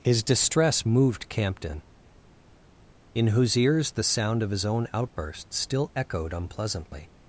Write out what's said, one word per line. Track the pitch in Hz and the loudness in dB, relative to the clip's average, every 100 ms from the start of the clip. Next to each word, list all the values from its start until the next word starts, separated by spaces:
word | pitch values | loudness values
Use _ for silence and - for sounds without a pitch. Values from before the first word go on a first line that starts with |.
His | 127 117 | 4 2
distress | 110 123 - 165 160 - 113 | 2 2 4 4 2 2 2
moved | 120 135 104 - | 4 4 2 -6
Campton, | - 98 95 80 78 - - - - - - - - - - - - - | -2 -2 -4 -8 -10 -14 -20 -20 -20 -20 -20 -20 -20 -20 -20 -20 -20 -6
in | 117 113 | 0 2
whose | 110 120 120 | 4 4 4
ears | 127 156 143 | 4 2 0
the | - | -2
sound | - - 107 113 | -2 0 0 0
of | 104 | 0
his | 98 | -2
own | 101 113 117 | 0 -2 -2
outburst | 110 123 - 78 - - | -4 -4 -6 -8 -10 -10
still | - - 135 156 | -8 -4 -2 -2
echoed | 135 - 87 82 | -6 -4 -4 -4
unpleasantly. | 85 87 - 107 90 80 73 78 - | -6 -6 -6 -6 -6 -10 -16 -18 -20